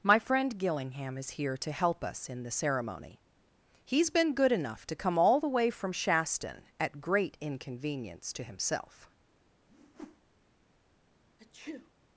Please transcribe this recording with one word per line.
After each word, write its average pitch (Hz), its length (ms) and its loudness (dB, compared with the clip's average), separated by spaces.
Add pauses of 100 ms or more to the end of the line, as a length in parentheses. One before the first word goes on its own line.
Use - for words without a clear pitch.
My 202 140 8
friend 262 400 0
Gillingham 139 580 -2
is 135 160 -8
here 139 260 -2
to - 140 -4
help 170 320 0
us - 240 -8
in 123 140 -8
the 120 80 -8
ceremony. 117 720 -2 (640)
He's 320 260 2
been 330 240 4
good 262 180 4
enough 139 340 -2
to 160 100 -6
come 180 220 0
all 220 240 6
the 311 60 -2
way 240 220 2
from 190 220 -4
Shaston 160 720 -2 (160)
at 139 220 -4
great 185 400 0
inconvenience 131 920 -8
to 127 100 -8
himself." - 680 -8 (3000)